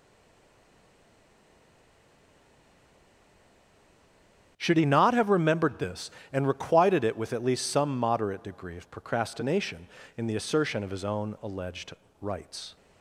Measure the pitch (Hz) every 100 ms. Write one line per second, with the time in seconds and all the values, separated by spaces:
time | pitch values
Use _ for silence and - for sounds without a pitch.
0 | _ _ _ _ _ _ _ _ _ _
1 | _ _ _ _ _ _ _ _ _ _
2 | _ _ _ _ _ _ _ _ _ _
3 | _ _ _ _ _ _ _ _ _ _
4 | _ _ _ _ _ _ - 165 147 139
5 | 202 240 202 190 156 165 160 113 95 87
6 | - - - 135 139 135 - 165 190 175
7 | 113 107 110 117 123 127 - 143 147 131
8 | 117 113 104 98 101 92 90 87 - -
9 | - 117 110 - 120 185 - 85 87 -
10 | - - 113 107 - 156 147 113 98 95
11 | 101 104 107 104 110 95 90 87 - -
12 | _ _ 101 92 - - - - _ _